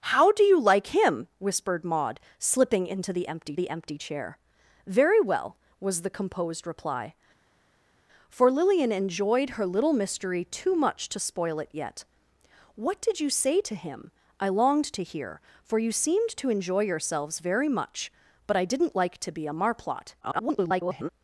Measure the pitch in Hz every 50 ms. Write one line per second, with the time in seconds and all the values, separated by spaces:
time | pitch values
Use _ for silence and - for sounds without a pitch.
0 | - - - 254 311 392 415 - 403 403 381 339 226 202 190 202 - - - 381
1 | 440 269 156 107 - _ _ _ 190 202 180 - _ 196 180 170 165 175 165 156
2 | 143 117 113 - _ - _ _ - - - 254 262 - 233 190 185 165 190 190
3 | 175 - 180 175 175 - 160 160 _ - 143 185 180 - 160 165 - - 151 -
4 | - - - 143 117 87 - _ _ _ _ _ _ _ _ _ _ 196 185 226
5 | 285 330 415 453 339 196 165 107 62 110 - _ _ _ _ _ 185 196 185 165
6 | 170 190 - - 202 180 - 175 175 165 165 - - 170 160 - - 160 135 123
7 | 107 156 - _ _ _ _ _ _ _ _ _ _ _ _ _ _ _ _ _
8 | _ _ _ _ _ _ - - 254 254 262 285 349 392 403 349 277 233 214 185
9 | 196 190 170 180 202 202 233 254 277 262 240 220 208 180 180 202 262 320 311 233
10 | 196 185 - - - 185 180 175 180 _ - - - 370 381 330 285 202 - -
11 | - - - 214 - - _ 185 170 165 156 156 151 _ - 156 139 - - -
12 | - _ _ _ _ _ _ _ _ _ _ - - _ _ - 214 311 403 _
13 | - 453 392 - 302 285 - - - 269 311 392 415 - 220 175 - 160 131 -
14 | - - _ _ _ _ _ _ 196 196 190 208 240 269 285 302 294 - - -
15 | 202 - - 156 127 92 78 76 _ - - - _ _ 226 220 226 226 214 -
16 | - 302 339 415 466 453 - - - 262 220 196 180 175 185 196 214 202 175 156
17 | - - 165 151 147 151 - - 160 180 185 233 294 302 262 185 135 - _ -
18 | - - _ _ _ _ _ _ _ - 202 185 185 180 - 269 339 - - 185
19 | 180 180 - - - 190 156 165 156 147 147 160 190 233 226 - - 165 127 -
20 | - - - _ - - - - 220 277 294 - 185 165 185 185 175 180 156 -
21 | 117 170 _ _